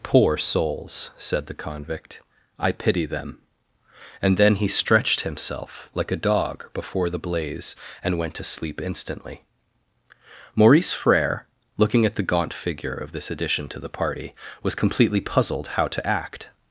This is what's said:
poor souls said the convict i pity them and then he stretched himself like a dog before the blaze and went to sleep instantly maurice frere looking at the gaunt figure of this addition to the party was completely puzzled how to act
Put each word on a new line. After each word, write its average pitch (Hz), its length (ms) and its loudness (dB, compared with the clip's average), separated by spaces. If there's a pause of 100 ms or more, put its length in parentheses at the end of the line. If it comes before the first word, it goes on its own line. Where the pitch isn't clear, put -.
poor 101 320 6
souls - 800 -2
said 73 300 -2
the - 80 -10
convict 76 680 -8 (380)
i 95 120 2
pity 90 340 0
them 71 320 -8 (840)
and 95 180 4
then 104 180 6
he 101 120 0
stretched - 540 2
himself - 720 -6
like 87 180 -2
a 90 140 -2
dog 85 480 0
before 92 360 -2
the 85 100 -4
blaze 80 560 -2 (280)
and 92 140 0
went 82 180 -2
to - 80 -6
sleep - 380 -4
instantly - 600 -6 (1120)
maurice 127 380 6
frere 85 540 0 (300)
looking 110 280 4
at 104 100 -2
the 101 80 -2
gaunt 85 300 0
figure 73 400 -6
of - 200 -8
this 80 180 -4
addition 78 380 -4
to - 100 -10
the 73 100 -10
party 71 460 -6 (260)
was 95 140 0
completely 101 460 4
puzzled 78 480 0
how 80 180 0
to - 180 -6
act - 460 -4 (180)